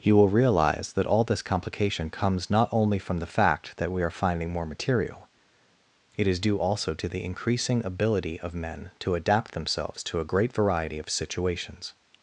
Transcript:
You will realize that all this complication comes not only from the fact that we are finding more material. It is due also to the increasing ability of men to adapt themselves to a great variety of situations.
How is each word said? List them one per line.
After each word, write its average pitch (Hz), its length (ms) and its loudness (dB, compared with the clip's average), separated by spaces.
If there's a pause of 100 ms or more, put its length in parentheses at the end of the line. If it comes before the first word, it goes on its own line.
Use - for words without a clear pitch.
You 104 120 6
will 104 140 8
realize 95 640 4
that 95 120 2
all 107 180 4
this 107 200 -2
complication 92 640 -2
comes 95 400 -2
not 110 220 4
only 107 260 2
from 92 220 -4
the - 80 -4
fact - 500 0
that 85 140 -2
we 92 100 -2
are 85 80 2
finding 85 420 -2
more 85 140 -4
material. - 600 -4 (920)
It 104 80 2
is 92 140 2
due 104 200 0
also 90 360 0
to 92 120 -6
the 90 160 -6
increasing 120 600 -2
ability 92 540 -2
of 87 160 -8
men 82 440 -8
to 95 140 -2
adapt 101 400 2
themselves - 520 -6
to - 140 -4
a 80 60 -2
great 98 300 0
variety 82 460 0
of 76 100 -10
situations. - 840 -6 (280)